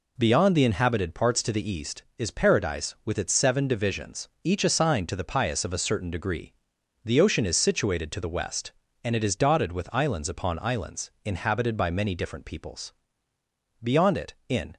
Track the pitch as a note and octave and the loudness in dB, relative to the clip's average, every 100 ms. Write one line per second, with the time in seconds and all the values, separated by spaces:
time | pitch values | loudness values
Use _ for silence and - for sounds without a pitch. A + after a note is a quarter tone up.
0 | _ - A#2 B2 G3 E3 B2+ F#2 B2 A2+ | _ 0 4 6 6 6 4 4 2 2
1 | F2 - A#2+ A#2 - G#2+ G2+ E2+ C#2+ - | -2 0 0 2 -2 -2 -2 -6 -8 -12
2 | _ - A2+ - G3+ C3 D#2+ D2 - - | _ -8 -6 2 4 4 2 -4 -8 -8
3 | - G#2 F#2 - C3+ B2+ C#3 A2+ G2+ E2 | -4 -4 -2 2 2 2 0 0 0 -2
4 | - - - _ D#3 G3 F3 - E3 C3 | -10 -12 -14 _ -2 0 2 2 2 2
5 | E2+ F#2 F2 C3+ G2 D2 F#2+ F2 - G#2+ | 0 -6 -2 0 0 -2 -4 -4 -2 -2
6 | F2+ E2 F#2+ D#2+ G1+ _ _ _ _ _ | -2 -6 -4 -6 -8 _ _ _ _ _
7 | G#2+ B2 G#3 D#3+ G2 E2 - - G#2+ E2+ | 0 4 4 4 0 2 0 0 -2 -2
8 | D#2 - F2+ E2+ - - - _ _ _ | -4 -6 -4 -4 -4 -8 -12 _ _ _
9 | A#2+ A#2 G#2+ F#2 C#3 D#3 F#2+ F2 - B2 | -4 0 0 2 2 4 0 -4 -4 0
10 | D3+ F2+ D2+ E2+ F#2 E2 A2+ B2 E2 - | 0 -2 -6 -4 -4 -2 -4 -4 -6 -10
11 | - _ G#2+ F#2 A2 G#2+ A#2+ G#2+ F2 F2 | -14 _ -6 -4 -2 0 0 0 0 0
12 | G#2+ F2+ F#2 D#2 - F2 - - - _ | -2 -2 -6 -8 -12 -12 -12 -14 -16 _
13 | _ _ _ _ _ _ _ _ A#2 C#3 | _ _ _ _ _ _ _ _ 0 4
14 | F#3+ B2+ C#2+ - _ A#2+ C#2+ | 4 2 -6 -16 _ -4 -2